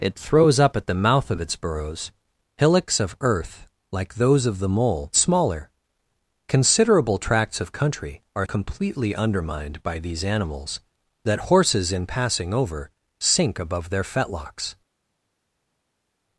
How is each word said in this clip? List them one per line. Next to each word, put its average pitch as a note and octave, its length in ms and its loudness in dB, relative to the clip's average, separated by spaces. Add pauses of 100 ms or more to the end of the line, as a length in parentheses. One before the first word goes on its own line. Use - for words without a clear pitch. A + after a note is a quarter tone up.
It G2 140 -4
throws D3+ 440 4
up C#3+ 160 4
at G#2 120 -4
the F2+ 80 0
mouth A#2 340 2
of F2 100 -2
its E2 160 -6
burrows D#2 560 -8 (460)
hillocks E3+ 420 2
of G2+ 220 -2
earth G#2+ 460 -2 (240)
like F#2+ 240 -6
those B2+ 320 4
of G#2 100 0
the F#2+ 120 -2
mole, F#2+ 460 0
smaller. C#3+ 540 2 (760)
Considerable C3+ 720 4
tracts - 420 -2
of F2 100 -6
country D#2+ 500 -4 (140)
are F#2+ 120 -2
completely A2 720 -4
undermined D#2 680 -2
by E2 160 -6
these E2+ 260 -6
animals, D#2+ 560 -4 (440)
that G#2 240 -2
horses G#2+ 440 4
in F2+ 120 -2
passing G#2+ 480 -4
over, E2+ 380 -4 (280)
sink - 400 0
above F2 300 -6
their G2 160 -2
fetlocks. - 720 -6 (1600)